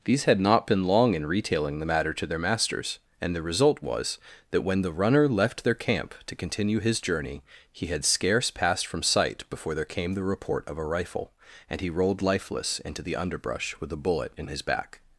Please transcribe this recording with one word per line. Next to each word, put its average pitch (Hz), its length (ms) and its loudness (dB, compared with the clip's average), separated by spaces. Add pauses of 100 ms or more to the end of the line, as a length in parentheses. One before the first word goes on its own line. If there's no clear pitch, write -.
These 135 180 2
had 113 160 6
not 104 280 4
been 95 180 2
long 107 280 6
in 76 140 -2
retailing 76 520 0
the 78 60 -4
matter 80 280 0
to - 120 -4
their 80 140 -4
masters, - 600 -2 (220)
and 87 140 -2
the 82 80 -4
result 98 400 4
was 60 340 -4 (320)
that - 140 2
when 95 180 2
the 90 120 -2
runner 127 360 4
left 110 340 2
their 117 120 2
camp - 400 -2 (100)
to - 100 -10
continue 104 440 -2
his 113 220 0
journey 71 420 -4 (280)
he - 160 -8
had 78 160 -4
scarce 104 460 2
passed - 380 0
from 80 160 -6
sight - 460 0
before - 260 -6
there 78 100 -2
came 90 280 -4
the 98 100 -4
report 92 420 -2
of 76 120 -8
a 80 80 -4
rifle 85 460 -4 (380)
and 78 120 -6
he 90 80 -2
rolled 95 320 2
lifeless - 580 -2
into - 220 -8
the 78 140 -4
underbrush 78 680 -4
with 76 100 -6
a 80 60 -6
bullet 73 400 0
in - 100 -8
his 73 140 -8
back. - 400 -4 (160)